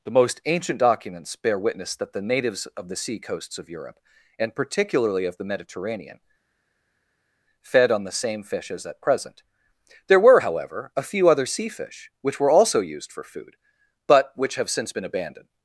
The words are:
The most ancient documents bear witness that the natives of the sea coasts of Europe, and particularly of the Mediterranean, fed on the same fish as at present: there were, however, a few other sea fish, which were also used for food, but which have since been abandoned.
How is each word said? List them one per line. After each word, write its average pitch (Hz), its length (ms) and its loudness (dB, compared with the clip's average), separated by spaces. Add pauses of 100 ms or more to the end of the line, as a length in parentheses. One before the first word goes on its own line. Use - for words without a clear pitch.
The 110 80 -12
most 123 340 4
ancient 165 360 -2
documents 104 560 0
bear 107 240 -2
witness 95 380 -4
that - 160 -8
the 98 100 -6
natives 120 440 -4 (100)
of 98 100 -14
the 90 100 -10
sea 107 220 -8
coasts - 400 -10
of 80 100 -16
Europe, 76 300 -14 (400)
and 113 160 -4
particularly 127 720 -2
of 87 140 -6
the 101 60 -8
Mediterranean, 95 760 -10 (1400)
fed 123 280 4
on 104 120 0
the 92 80 -10
same 107 320 -6
fish 95 280 -8
as 87 140 -10
at 80 160 -14
present: - 420 -4 (640)
there 190 120 6
were, 220 220 8
however, 85 580 -6
a 139 60 -4
few 185 260 2
other 139 160 4
sea 214 240 -6
fish, - 500 -14
which 135 220 -4
were 143 80 4
also 165 320 6
used 76 280 -10
for - 140 -16
food, - 320 -18 (500)
but 139 300 6
which 131 200 -2
have 117 140 -4
since 117 220 -6
been 101 140 -8
abandoned. 85 440 -8 (160)